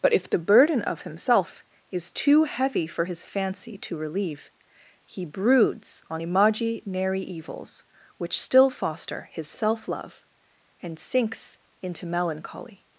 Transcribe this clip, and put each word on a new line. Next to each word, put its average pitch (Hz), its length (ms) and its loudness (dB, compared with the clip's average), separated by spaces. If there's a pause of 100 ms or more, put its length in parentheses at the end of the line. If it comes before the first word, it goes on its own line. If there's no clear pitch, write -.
But - 120 4
if 180 160 0
the 180 100 2
burden 233 420 6
of - 220 -4
himself 180 600 0 (280)
is 180 200 -4
too 302 340 4
heavy 262 420 -2
for 170 180 -2
his 175 220 -4
fancy 190 540 -4
to - 180 -6
relieve 156 540 -4 (540)
he 180 200 -8
broods 196 840 2
on 160 100 -4
imagi 214 680 2
nary 190 340 -2
evils, - 640 -8 (340)
which - 240 -2
still 262 300 6
foster - 600 -6
his 151 160 -6
self 220 400 -2
love, - 380 -8 (560)
and 165 180 -8
sinks - 600 -2 (240)
into 180 240 -6
melancholy. 170 800 -6 (120)